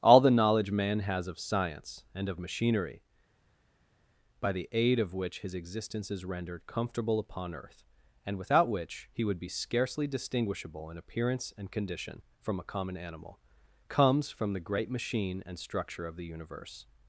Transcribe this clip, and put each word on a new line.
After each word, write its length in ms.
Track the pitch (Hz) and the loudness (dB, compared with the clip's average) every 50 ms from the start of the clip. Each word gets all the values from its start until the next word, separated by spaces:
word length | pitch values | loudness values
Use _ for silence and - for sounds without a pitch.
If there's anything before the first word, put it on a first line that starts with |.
| - | 12
All 160 | 110 123 131 | 12 12 12
the 120 | 131 135 | 12 10
knowledge 400 | 123 117 110 107 110 110 104 95 | 8 8 8 6 6 4 4 2
man 300 | 101 101 101 101 104 107 | 2 2 2 2 0 0
has 260 | 98 101 95 92 87 | 0 0 0 -2 -2
of 120 | 90 85 - | -4 -8 -10
science 640 | - - 110 98 92 85 76 71 - - - - - - - | -6 -2 0 0 0 0 -4 -8 -14 -16 -18 -18 -20 -12 -6
and 120 | 98 98 | -4 -4
of 120 | 98 90 87 | -4 -4 -6
machinery, 640 | 87 82 - - 117 117 113 104 90 73 58 - _ _ _ _ _ _ _ _ _ _ _ _ _ _ _ _ _ _ _ _ _ _ _ _ _ _ _ _ | -6 -8 -4 0 2 2 2 2 0 -2 -8 -14 _ _ _ _ _ _ _ _ _ _ _ _ _ _ _ _ _ _ _ _ _ _ _ _ _ _ _ _
by 120 | - 101 | -2 -2
the 160 | 95 90 - - | -2 -2 -6 -2
aid 260 | - 113 117 123 127 117 | 0 2 4 4 4 2
of 160 | 107 87 92 | 0 -2 -2
which 260 | 95 92 90 - - | -4 -4 -4 -6 -6
his 140 | - 95 90 | -8 -6 -6
existence 560 | 90 85 87 90 110 - - - 107 101 - | -6 -8 -6 -10 -10 -8 -6 -8 -8 -6 -4
is 120 | 104 92 | -6 -6
rendered 440 | 90 90 92 90 87 87 87 85 - | -4 -6 -6 -6 -6 -8 -10 -12 -12
comfortable 520 | - - 113 120 120 - 120 113 113 110 110 | -6 -4 -4 -4 -2 -4 -4 -2 0 0 -2
upon 360 | 104 - - 92 92 87 82 | -2 -6 -10 -8 -8 -8 -8
earth, 320 | 71 - - - - _ _ _ _ - _ _ _ _ | -10 -12 -16 -20 -20 _ _ _ _ -20 _ _ _ _
and 100 | 101 101 | -6 -6
without 320 | 92 92 - 139 135 139 123 | -6 0 4 4 4 4 4
which 400 | 110 90 82 - - - - - | 0 -4 -4 -6 -10 -16 -16 -10
he 140 | _ - 113 | _ -2 0
would 160 | 104 98 85 | 0 0 -2
be 80 | 87 87 | -4 -8
scarcely 580 | - - - - - 120 127 127 - - 147 | -8 -8 -6 -2 0 0 0 0 -2 -4 -4
distinguishable 840 | 143 139 127 - - - 123 117 101 98 - - 85 78 78 78 80 | -2 -4 -6 -6 -2 -2 0 0 0 -2 -4 -6 -12 -10 -10 -10 -10
in 80 | 82 85 | -12 -12
appearance 560 | - - - 113 117 123 127 127 - - - | -14 -6 -4 -2 0 0 0 -2 -6 -10 -10
and 160 | - 98 95 | -10 -10 -6
condition 480 | - 110 104 92 87 - - - 80 80 - _ _ _ | -4 -4 -4 -4 -6 -8 -8 -10 -12 -14 -16 _ _ _
from 180 | _ - 101 90 | _ -4 -4 -4
a 80 | - - | -6 -6
common 300 | - 101 95 92 90 82 | -6 -6 -6 -4 -6 -8
animal, 400 | 87 87 82 80 - - - _ _ _ - - - _ _ _ _ _ | -8 -10 -10 -12 -14 -16 -18 _ _ _ -20 -20 -20 _ _ _ _ _
comes 440 | - - 139 131 131 147 143 - | 4 6 6 6 6 4 0 -4
from 220 | - - 110 101 98 | -6 -4 -2 -2 -2
the 60 | 92 | -4
great 300 | 85 95 98 101 113 101 | -4 -2 -2 -2 -2 -2
machine 540 | 127 120 - - - 113 101 92 92 95 98 | -6 -6 -6 -4 -2 -2 -2 -2 -4 -6 -8
and 140 | - 90 87 | -10 -12 -12
structure 480 | - - - 98 85 - - - 85 82 | -10 -6 -4 -4 -4 -4 -8 -8 -8 -8
of 80 | 80 | -8
the 100 | 87 87 | -8 -10
universe. 600 | 82 80 80 80 78 73 - - - - - - - - _ - | -8 -8 -10 -12 -12 -12 -14 -14 -14 -18 -18 -20 -20 -20 _ -20